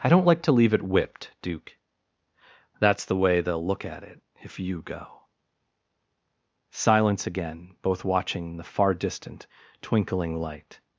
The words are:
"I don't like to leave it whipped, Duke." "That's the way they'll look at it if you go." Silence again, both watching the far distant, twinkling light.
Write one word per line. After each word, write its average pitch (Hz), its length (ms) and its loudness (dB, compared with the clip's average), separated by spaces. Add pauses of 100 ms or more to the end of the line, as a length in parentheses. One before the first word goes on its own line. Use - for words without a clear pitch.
"I 127 60 2
don't 180 160 6
like 170 180 4
to - 80 2
leave 117 220 6
it 104 80 0
whipped, - 500 -2 (100)
Duke." - 360 -10 (1000)
"That's 104 260 2
the 95 100 0
way 92 260 4
they'll 85 240 -2
look 95 200 -2
at 80 180 -10
it 95 180 -20 (200)
if - 180 -16
you 92 220 -4
go." - 400 -12 (1500)
Silence 107 580 2
again, 87 540 -8
both 92 220 -2
watching 87 540 -4
the 82 60 -12
far 98 300 0
distant, - 520 -8 (360)
twinkling 92 540 -2
light. 78 440 -10 (180)